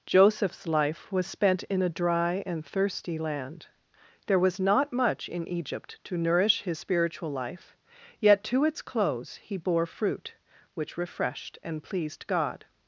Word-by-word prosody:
Joseph's 200 -1 +5
life 155 +2 0
was 185 -1 0
spent 190 -1 +2
in 190 -1 0
a 180 - +2
dry 170 +2 +1
and 165 -3 -4
thirsty 185 -1 -2
land; 155 0 -5 0.6
there 195 -4 +4
was 185 +1 +2
not 205 +10 +3
much 245 -2 0
in 170 -1 -5
Egypt 170 -3 -6
to 180 - -4
nourish 175 +5 +4
his 170 -5 -3
spiritual 170 -3 -1
life, 130 +5 -7 0.4
yet 205 -1 +7
to 260 +6 +2
its 310 0 0
close 150 - -2
he 200 - -7
bore 170 -1 +1
fruit, 340 - -3 0.4
which 155 -2 -6
refreshed 175 0 -4
and 160 -2 -5
pleased 160 -5 -5
God. - - -1
175 Hz, 155 wpm, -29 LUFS, 165-195 Hz, 0.6 s, yet